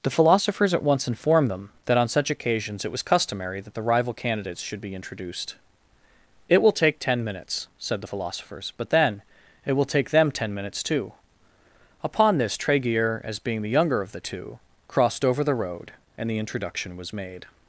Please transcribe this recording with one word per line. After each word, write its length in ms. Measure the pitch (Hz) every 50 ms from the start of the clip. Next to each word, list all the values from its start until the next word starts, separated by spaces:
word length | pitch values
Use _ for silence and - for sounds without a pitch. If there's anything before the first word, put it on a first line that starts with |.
| -
The 60 | 139
philosophers 640 | - - 160 160 180 202 - - 196 - 208 190 175
at 100 | 147 -
once 240 | 147 143 127 -
informed 440 | - 117 - - 151 160 165 143 117
them 180 | 95 95 98 101 _ _ _
that 120 | - 123
on 120 | 123 120 117
such 220 | - 147 139 -
occasions 520 | 147 _ - 120 113 110 104 - 104 98 -
it 80 | 107
was 120 | - - -
customary 580 | - 180 175 - - 110 98 92 92 92 98
that 140 | 98 104 _
the 80 | 117 107
rival 300 | 117 117 120 120 123 113
candidates 480 | - - 120 113 107 95 92 87 -
should 200 | - - 107 101
be 140 | 101 101 95
introduced. 640 | 92 90 - 92 87 95 87 87 - - - - _ _ _ _ _ _ _ _ _ _ _ _ _ _ _ _ _ _ -
"It 100 | 170 190
will 120 | 208 220
take 280 | - - 165 156 151 _
ten 240 | - 135 123 123 113
minutes," 440 | 107 98 90 - - - - - _ _
said 220 | _ - - 117 101
the 80 | 98
philosophers; 680 | - - 98 90 87 - - - - 104 - - - _
"but 140 | - 117 _
then 320 | - 160 156 123 104 104 _ _ _ _ _ _ _ _ _
it 80 | 143 135
will 140 | 139 139
take 240 | - - 143 127 -
them 200 | - 160 160 147
ten 220 | - - 123 107 101
minutes 300 | 98 98 101 - - -
too." 320 | - 160 139 104 - - _ _ _ _ _ _ _ _ _ _ _ _ _ _ _ _ _ -
Upon 340 | 156 - - 214 220 196
this 220 | 147 120 101 - -
Tregear, 640 | - - 143 139 127 120 113 113 113 113 113 113 -
as 140 | 110 107 -
being 240 | _ 120 113 110 104
the 80 | 104
younger 320 | 117 147 170 160 135 107 95
of 80 | 92
the 100 | - 95
two, 380 | - - - 90 - - 117 - _ _ _ _ _
crossed 380 | - - 139 123 120 - - -
over 180 | 127 123 139 147
the 120 | 147 135
road, 380 | 117 101 90 87 87 - - - _ _ _ _
and 140 | - 117 113
the 80 | 110
introduction 580 | 107 110 - - 117 104 85 - - - 95 87
was 200 | 90 90 - -
made. 340 | 104 95 92 92 90 - - _ _ _